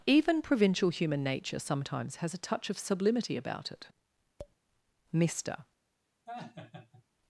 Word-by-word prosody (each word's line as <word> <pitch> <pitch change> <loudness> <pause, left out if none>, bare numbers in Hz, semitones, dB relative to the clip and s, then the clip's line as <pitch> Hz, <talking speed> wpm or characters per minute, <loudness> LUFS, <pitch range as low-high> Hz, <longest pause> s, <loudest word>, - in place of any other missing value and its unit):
Even 310 +3 +6
provincial 205 -10 +4
human 155 -5 -1
nature 135 -1 -3
sometimes 140 -2 -4
has 170 0 -4
a 185 - -8
touch 220 +3 -3
of 200 - -3
sublimity 205 +4 +1
about - - -6
it. - - -16 1.2
Mister. 165 -1 0
185 Hz, 105 wpm, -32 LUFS, 160-220 Hz, 1.2 s, Even